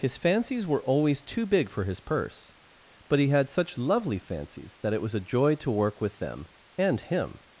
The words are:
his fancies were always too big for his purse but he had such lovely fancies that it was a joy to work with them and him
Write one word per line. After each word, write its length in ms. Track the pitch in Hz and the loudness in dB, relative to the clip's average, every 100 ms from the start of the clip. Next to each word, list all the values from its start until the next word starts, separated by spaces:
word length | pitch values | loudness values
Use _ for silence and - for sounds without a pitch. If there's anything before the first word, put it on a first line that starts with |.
his 160 | 131 - | -2 0
fancies 480 | 170 208 240 247 | 2 2 0 -4
were 160 | 185 139 | 0 0
always 400 | - 139 151 139 | 2 4 4 0
too 240 | - - | -2 -4
big 240 | 220 196 113 | 2 2 2
for 140 | - | -2
his 160 | 95 92 | -2 -4
purse 560 | - 151 - - - - - - - - - | -2 -4 -4 -10 -18 -20 -20 -20 -20 -20 0
but 120 | 143 | 2
he 80 | 139 | 4
had 240 | 143 135 | 4 2
such 260 | - 170 - | 0 -2 -2
lovely 400 | 127 226 202 95 | 0 0 0 -4
fancies 640 | - 85 73 - 92 - | -4 -6 -6 -12 -16 -4
that 120 | 110 | -2
it 80 | 107 | 0
was 120 | 107 | -2
a 80 | 107 | -4
joy 320 | 92 123 143 151 | -2 2 2 2
to 120 | 143 | 0
work 320 | 104 104 - | 2 2 0
with 160 | 104 - | -6 -4
them 300 | 76 60 - - - | -8 -8 -14 -18 -12
and 240 | - 190 131 | -2 0 0
him 420 | - 175 78 52 - - | -2 -4 -4 -8 -20 -20